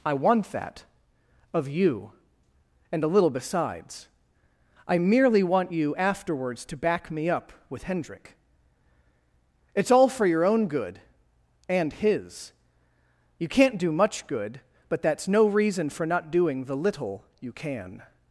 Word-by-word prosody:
I 150 - +1
want 195 - +2
that - - -9 0.7
of 165 -5 -1
you, 180 +7 -1 0.8
and 165 -2 -3
a 155 - +1
little 195 -5 +6
besides. 130 -3 -6 0.8
I 175 - +2
merely 215 +3 +5
want 180 -1 +1
you 155 -3 -1
afterwards 165 -11 -3
to 160 - -11
back 170 +4 -2
me 160 +2 -2
up - - -3 0.2
with - - -11
Hendrik. 180 -7 -8 1.4
It's 200 +5 0
all 255 +1 +9
for 250 -6 0
your 165 0 +3
own 215 +2 +3
good 100 - -6 0.7
and 180 -5 0
his. 205 - -2 0.9
You 170 - -5
can't 265 -6 +5
do 175 -2 0
much 210 +6 +1
good, 110 +6 -7 0.3
but 165 - -3
that's 160 0 -1
no 215 +3 +5
reason 205 -6 +1
for 165 +4 -5
not 170 -1 -2
doing 155 -6 0
the 135 0 -5
little 140 - -4 0.2
you 125 - -10
can." 120 - -10
175 Hz, 145 wpm, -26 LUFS, 150-200 Hz, 1.4 s, all